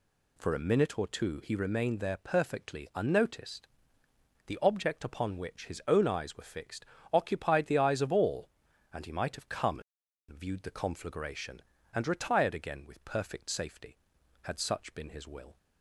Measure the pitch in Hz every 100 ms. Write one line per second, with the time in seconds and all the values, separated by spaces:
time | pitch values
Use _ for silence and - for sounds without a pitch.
0 | _ _ _ _ - 73 80 120 151 -
1 | 98 - 104 73 - 104 98 110 120 110
2 | 98 95 - 180 - - - 78 69 -
3 | 113 196 226 - - - _ _ _ _
4 | _ _ _ _ - 202 185 208 156 -
5 | - - 113 92 90 - - 85 - 175
6 | 170 90 76 - - - - - - -
7 | - 165 - 196 - 156 151 147 139 139
8 | 135 190 113 67 - _ _ _ _ 82
9 | 80 80 - - - - 113 69 - _
10 | _ _ - 71 92 95 90 - 95 85
11 | 85 80 76 69 - 64 _ _ _ 113
12 | 120 175 - 233 123 80 80 69 71 -
13 | - 110 98 - - - 90 - - _
14 | _ _ _ _ - 85 - 104 - -
15 | 76 76 73 73 65 - _ _